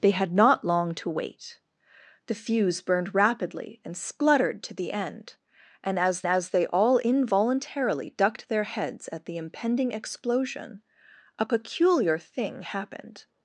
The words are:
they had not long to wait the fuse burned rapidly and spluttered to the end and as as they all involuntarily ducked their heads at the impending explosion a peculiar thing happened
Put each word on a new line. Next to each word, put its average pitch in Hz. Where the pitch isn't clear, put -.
they 233
had 180
not 214
long 170
to -
wait -
the 208
fuse 208
burned 180
rapidly 208
and 175
spluttered 208
to -
the 175
end -
and 190
as 180
as 180
they 180
all 233
involuntarily 240
ducked -
their 214
heads -
at 165
the 170
impending 233
explosion 240
a 220
peculiar 226
thing -
happened -